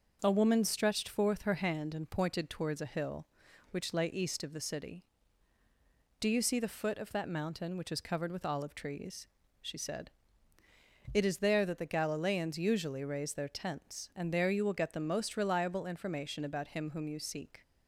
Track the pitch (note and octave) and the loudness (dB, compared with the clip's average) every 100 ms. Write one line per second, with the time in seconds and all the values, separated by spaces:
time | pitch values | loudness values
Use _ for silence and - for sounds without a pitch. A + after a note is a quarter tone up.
0 | _ _ G3+ G3+ A3 A3+ G#3 - G#3+ G#3 | _ _ 4 6 8 6 4 4 2 2
1 | - - G#3 G3+ G#3+ F3+ F#3 D#3 D3+ D#3+ | -2 2 2 2 0 2 2 0 -2 -4
2 | D#3+ - F3+ - D#3 - D#3 D3 D3+ E3+ | -2 0 0 0 -4 -2 -2 -2 -4 -2
3 | C#3 D3 - _ - - - F3+ - E3+ | -4 -6 -12 _ -20 -20 -6 -6 -2 0
4 | E3 F#3 F3+ - D3 D#3 - D3+ - F3 | 0 0 -2 -2 -6 -6 -4 -4 -6 -12
5 | _ _ _ _ _ _ _ _ _ _ | _ _ _ _ _ _ _ _ _ _
6 | _ _ G#3+ A#3 A3 B3 A3 - G#3+ - | _ _ 2 2 2 2 -2 -2 -4 -2
7 | G#3+ G3+ - E3 D#3 D#3+ E3+ F#3 E3 D#3 | -4 -4 -2 -2 -2 -4 -6 -4 -4 -6
8 | - E3 E3+ F3+ E3+ C#3+ D3 - D3 C#3+ | -2 -2 -2 -4 -2 -2 -4 -6 -8 -6
9 | F#3+ - - _ _ _ - C#3+ - D3 | -8 -12 -16 _ _ _ -12 -8 -6 -6
10 | E3 _ _ _ _ _ _ - - - | -10 _ _ _ _ _ _ -20 -20 -18
11 | - G#3 G3 F3 G3+ G#3 F#3+ F3 D#3+ E3 | 0 2 2 2 4 4 4 -2 0 2
12 | D#3 D#3 F3 G3 D#3+ D#3 F#3 A3 E3 C3+ | 2 2 2 2 0 0 2 2 0 -4
13 | C#3 C#3+ D3+ - C#3+ - F#3+ D3 _ - | -2 -2 -2 -4 -6 -4 -4 -6 _ -12
14 | - - E3+ E3+ F3+ G3+ G#3 F#3 D#3+ D#3+ | -12 -4 0 2 4 4 2 2 0 0
15 | D#3 E3+ G#3+ - G3 F3+ F3+ F#3 F3+ F3 | 0 0 0 0 2 2 2 -2 -4 -4
16 | G3 D3+ C#3+ - D3 D3 D3 D#3+ D3+ D#3 | -4 -4 -4 -4 -4 -4 -4 -4 -4 -4
17 | D3+ D3+ - D3+ - - _ _ | -6 -6 -6 -8 -10 -18 _ _